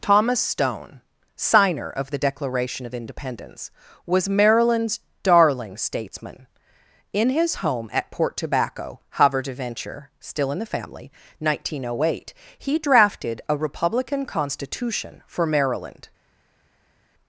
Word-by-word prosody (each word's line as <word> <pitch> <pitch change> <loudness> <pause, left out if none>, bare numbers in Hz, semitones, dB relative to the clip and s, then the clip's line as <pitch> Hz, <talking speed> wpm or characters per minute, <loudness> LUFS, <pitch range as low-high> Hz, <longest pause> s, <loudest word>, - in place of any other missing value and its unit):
Thomas 215 +4 +4
Stone, - - -2 0.3
signer 200 -7 +4
of 135 0 -6
the 140 - -3
Declaration 130 -2 -2
of 120 - -11
Independence, 120 +1 -9 0.4
was 185 +2 +1
Maryland's 225 +2 +4 0.2
darling 145 - +5
statesman. 110 -1 -6 0.6
In 220 +4 +2
his 325 +5 +1
home 120 - -3
at - - -1
Port - - -2
Tobacco," - - -2
Havre 135 -1 +4
de 130 0 -7
Venture" 130 +2 -8
(still 140 -2 -3
in - - -4
the 225 - -4
family, 140 - -8 0.3
nineteen 150 -2 -2
oh 120 +3 -4
eight), 165 - -3 0.2
he 295 +4 -1
drafted 215 - +4
a 150 - +2
republican 235 - -1
constitution 155 - -4
for 170 - -1
Maryland. 140 -5 -1
150 Hz, 120 wpm, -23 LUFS, 130-215 Hz, 0.6 s, darling